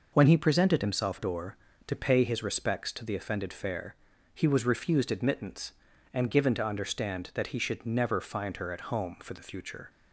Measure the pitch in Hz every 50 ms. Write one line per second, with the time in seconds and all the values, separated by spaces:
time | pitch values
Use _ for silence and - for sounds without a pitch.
0 | _ _ _ 147 147 147 165 156 - 156 139 170 185 185 170 135 - 104 98 -
1 | 107 98 92 - - 95 87 85 85 95 - _ _ _ _ _ _ - - -
2 | - - 131 127 123 120 117 104 110 101 - - - 110 98 - - - - -
3 | 117 107 104 90 - - 110 101 101 90 - - - 98 90 87 90 95 - _
4 | _ _ _ _ _ _ _ - - 151 139 131 110 123 117 - - - 165 143
5 | 117 - 113 92 120 131 - - 107 95 - - - - _ _ _ _ _ _
6 | _ _ - 131 123 113 107 143 139 135 113 - 110 110 104 101 98 - - -
7 | 113 101 92 92 87 - _ - 107 - - 120 - - 113 110 - 117 113 123
8 | 123 113 110 92 - - - 107 101 101 90 - 95 87 87 - - - 127 110
9 | 95 87 - - - - 98 - - - - 95 - - - - 82 - _ _
10 | _ _